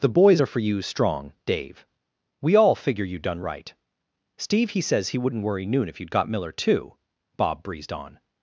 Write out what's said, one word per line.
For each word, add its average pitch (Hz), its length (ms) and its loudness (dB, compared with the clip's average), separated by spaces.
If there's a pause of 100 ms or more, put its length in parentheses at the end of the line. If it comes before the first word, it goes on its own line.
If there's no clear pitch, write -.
"The 131 80 2
boys 170 320 6
are 139 80 2
for - 140 -2
you 104 200 0
strong, 76 520 -2 (120)
Dave. 80 400 -4 (560)
We 165 140 2
all 208 220 6
figure 104 280 -2
you 90 140 -6
done 87 220 -4
right. 76 340 -8 (600)
Steve 214 340 0
he 190 100 -2
says 107 280 -2
he 127 100 -4
wouldn't 120 240 -2
worry 98 240 -2
noon 113 220 0
if 76 100 -12
you'd 85 140 -10
got 95 160 0
Miller 92 240 -4
too," 95 420 -2 (420)
Bob 80 280 -2
breezed 80 280 -10
on. 73 280 -12 (220)